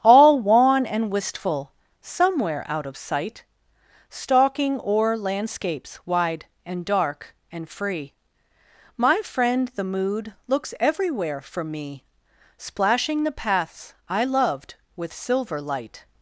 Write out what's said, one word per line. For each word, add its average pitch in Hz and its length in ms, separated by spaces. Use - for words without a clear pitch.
All 277 360
wan 247 480
and 220 240
wistful, 175 600
somewhere 262 680
out 147 200
of 135 100
sight, 160 460
Stalking 269 680
o'er 220 380
landscapes 196 880
wide 175 380
and 180 200
dark 175 500
and 165 180
free, 175 440
My 285 260
friend, 247 520
the 202 80
mood, 196 520
looks 277 320
everywhere 233 640
for - 240
me, 147 400
Splashing 247 680
the 302 80
paths - 600
I 202 140
loved 254 520
with 170 180
silver 240 480
light. 139 460